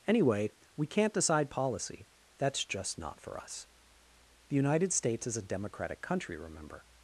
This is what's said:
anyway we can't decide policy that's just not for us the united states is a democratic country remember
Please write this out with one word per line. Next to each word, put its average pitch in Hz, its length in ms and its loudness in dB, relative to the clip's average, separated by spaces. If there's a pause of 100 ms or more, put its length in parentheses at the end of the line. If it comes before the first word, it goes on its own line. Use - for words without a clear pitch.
anyway 120 440 4 (240)
we 151 120 -2
can't 214 260 2
decide 156 360 4
policy - 580 -2 (300)
that's - 280 0
just - 320 -6
not 78 220 -10
for - 200 -10
us - 300 -14 (800)
the 143 80 0
united 156 360 4
states - 340 0
is 117 100 -4
a 113 60 -4
democratic 95 600 -6
country 175 360 -2
remember 78 460 -14 (200)